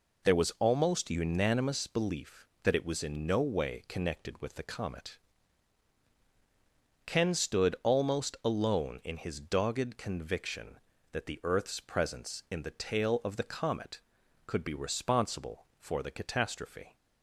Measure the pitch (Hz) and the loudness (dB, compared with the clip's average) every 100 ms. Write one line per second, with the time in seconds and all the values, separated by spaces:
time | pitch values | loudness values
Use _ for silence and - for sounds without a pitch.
0 | _ _ - 87 82 - 113 131 165 175 | _ _ 4 6 4 2 2 4 2 0
1 | - 85 82 87 104 120 135 139 - 113 | -2 -2 0 2 2 2 0 -4 -4 -2
2 | 107 80 65 - - _ 98 82 82 80 | -2 -2 -8 -20 -20 _ 2 2 0 -4
3 | 78 73 78 101 147 95 71 60 - 90 | -2 -2 2 2 2 0 -2 -4 -8 -2
4 | 87 80 - 69 71 - - - 98 - | -2 -2 -10 -10 -10 -10 -10 -6 -6 -8
5 | - - _ _ _ _ _ _ _ _ | -16 -20 _ _ _ _ _ _ _ _
6 | _ _ _ _ _ _ _ _ _ _ | _ _ _ _ _ _ _ _ _ _
7 | - - 175 175 - 101 92 - 113 135 | 0 2 4 2 2 4 4 4 2 4
8 | 139 143 139 - 117 107 110 98 69 62 | 4 0 -2 -2 0 2 4 2 0 -6
9 | - 80 87 73 73 92 107 120 123 117 | -8 -6 -6 -8 2 2 4 0 -4 -6
10 | 104 90 78 85 - - 55 - _ _ | -4 -4 -2 -2 -2 -10 -12 -18 _ _
11 | _ 80 - 78 85 92 - - - 95 | _ -8 -6 -6 2 0 0 -10 -2 0
12 | 80 - - - _ 85 73 - - 110 | 0 -2 -10 -12 _ -6 -6 -10 -4 0
13 | 107 120 104 104 - - 160 104 - - | 2 0 0 -4 -6 -4 -2 -2 -8 -16
14 | _ _ _ _ - 92 82 71 67 - | _ _ _ _ -4 -2 -2 -6 -4 -4
15 | - 123 110 - 64 - _ _ - 78 | 2 2 2 -4 -8 -12 _ _ -4 -2
16 | 71 - - 127 117 - - - - _ | -2 -6 -4 -2 -2 -4 -12 -14 -18 _
17 | _ _ | _ _